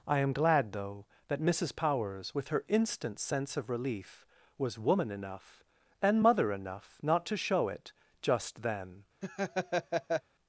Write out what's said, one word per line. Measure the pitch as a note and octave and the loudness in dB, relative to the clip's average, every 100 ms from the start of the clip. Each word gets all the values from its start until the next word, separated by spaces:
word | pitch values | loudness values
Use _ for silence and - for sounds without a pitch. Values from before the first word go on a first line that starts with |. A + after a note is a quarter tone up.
| - | 2
I | C#3+ | 2
am | C#3 | 2
glad, | C#3 D#3+ D#3 A2 | 4 4 4 2
though, | G2+ G2+ G2+ - _ _ | -4 -6 -8 -14 _ _
that | C#3+ | 0
Missus | D#3 - D#3+ | 0 0 -2
Powers, | - D#3+ C3+ G2+ G2 F#2+ | -2 0 0 -2 -6 -6
with | C#3+ - | -6 -2
her | D3+ - | -4 0
instant | G#3+ A3+ - B2 G#2 | 0 0 -4 -8 -8
sense | - C#3 C#3 | -4 -4 -2
of | D3+ A2+ | -6 -4
relief, | A#2+ C3 G#2+ - - _ _ _ - | -4 -2 -4 -8 -20 _ _ _ -4
was | C3 A2+ | -4 0
woman | A2 G3 B2+ | 2 2 0
enough, | G2+ G2 G2 - - _ _ _ _ | -4 -6 -10 -16 -20 _ _ _ _
and | G3 A3 | 2 6
mother | A#3+ G#3+ A2+ | 6 6 2
enough | G2 F#2+ F#2+ - - | 0 -4 -10 -14 -6
not | D3 E3+ E3+ | 0 0 0
to | G#3 | -4
show | - F#3 G#2+ | 0 2 2
it | F#2+ - _ _ _ | -2 -12 _ _ _
just | - A#2+ - - | 0 2 0 -6
then. | A#2 G#2 F#2 F#2 - _ F#3 - G3 - - F3 - E3+ - D#3+ _ _ | -4 -4 -8 -16 -20 _ -12 -6 -4 -2 -2 -2 0 -4 -2 -4 _ _